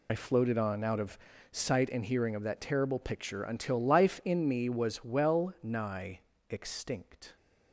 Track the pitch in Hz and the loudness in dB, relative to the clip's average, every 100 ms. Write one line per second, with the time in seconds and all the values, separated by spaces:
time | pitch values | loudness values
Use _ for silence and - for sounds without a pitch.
0 | - 110 - 127 123 113 110 104 110 107 | -4 -4 2 2 4 2 0 0 0 0
1 | 101 - - - - - - 131 131 123 | -2 -6 -20 -20 -14 -6 0 2 2 -2
2 | 107 127 113 107 107 104 - 143 135 131 | -2 0 0 -2 -4 -6 -2 0 0 -2
3 | - 110 - 101 104 113 - 120 123 156 | -4 -6 -6 -6 -4 -6 -2 0 6 6
4 | 190 - 185 175 151 123 123 120 117 - | 6 2 -2 2 2 2 0 0 -2 -4
5 | 117 131 151 165 180 185 113 113 107 95 | -2 2 4 2 0 -6 -6 -4 -4 -6
6 | 95 90 _ _ _ 107 - - - 110 | -8 -12 _ _ _ -10 -8 -10 -8 -10
7 | - - - - _ _ _ | -10 -20 -20 -20 _ _ _